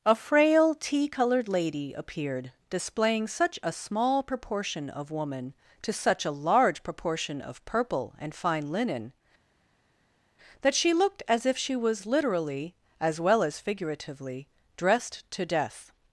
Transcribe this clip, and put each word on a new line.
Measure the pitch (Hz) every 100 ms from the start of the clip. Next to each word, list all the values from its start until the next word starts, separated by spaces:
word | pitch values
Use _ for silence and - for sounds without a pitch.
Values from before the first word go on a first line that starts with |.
A | 214
frail, | 226 - 294 311 320 320
tea | 311 - 294 285
colored | - 247 254 220
lady | 185 165 147 139
appeared, | - - - 143 131 131 _ _
displaying | 185 - - 220 226 220
such | - 339 -
a | 170
small | - - 208 254 269
proportion | 269 254 - 202 202 165 143
of | 143 147
woman | 156 147 131 127 - _ _
to | -
such | - 240 190
a | 165
large | 143 151 220 240 151
proportion | - - 175 160 - 143
of | - 120
purple | - 226 240 151 107 -
and | 151
fine | - 180 156 147
linen, | 180 240 127 110 _ _ _ _ _ _ _ _ _ _ _ _ _ - -
that | 269
she | 269 339
looked | 330 381 - -
as | 233
if | 254 254
she | - 262
was | 226 220 196
literally | 285 285 180 151 139 160 _ _ _
as | 160 160
well | 175 226
as | 156 -
figuratively | - 202 160 147 - 139 135 127 143 _ _ -
"dressed | 180 233 - - -
to | -
death." | 170 165 117 - - _ _